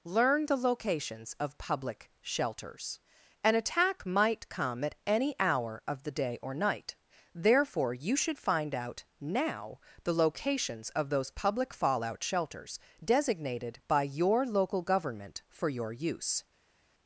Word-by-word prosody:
LEARN 255 Hz, -, +4 dB
THE 285 Hz, -, +4 dB
LOCATIONS 190 Hz, -, -1 dB
OF 145 Hz, 0 st, -4 dB
PUBLIC 135 Hz, -5 st, -4 dB
SHELTERS -, -, -4 dB, 0.4 s
An 220 Hz, +1 st, +7 dB
attack 345 Hz, -, +3 dB
might 205 Hz, +4 st, +2 dB
come 125 Hz, +1 st, -3 dB
at 150 Hz, -, -2 dB
any 250 Hz, +7 st, +2 dB
hour 120 Hz, -12 st, +1 dB
of 145 Hz, -2 st, -4 dB
the 150 Hz, -, -6 dB
day 130 Hz, -4 st, -2 dB
or 135 Hz, -, -6 dB
night. 205 Hz, +7 st, -1 dB, 0.4 s
Therefore 215 Hz, -, +4 dB
you 160 Hz, -, -1 dB
should 310 Hz, 0 st, +1 dB
find 155 Hz, -6 st, 0 dB
out 120 Hz, -2 st, -5 dB, 0.2 s
now 230 Hz, -, -3 dB, 0.2 s
the 170 Hz, -, +1 dB
locations 160 Hz, -, +1 dB
of 150 Hz, -2 st, -2 dB
those 135 Hz, -2 st, +1 dB
public 210 Hz, -, 0 dB
fallout 115 Hz, -4 st, 0 dB
shelters 175 Hz, -5 st, -3 dB, 0.2 s
designated 145 Hz, -, 0 dB
by 145 Hz, -3 st, +5 dB
your 180 Hz, -, +3 dB
local 195 Hz, -5 st, +1 dB
government 145 Hz, -, -2 dB
for 165 Hz, -, -2 dB
your 120 Hz, -5 st, -4 dB
use. 155 Hz, +9 st, -1 dB
165 Hz, 135 wpm, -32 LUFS, -, 0.4 s, An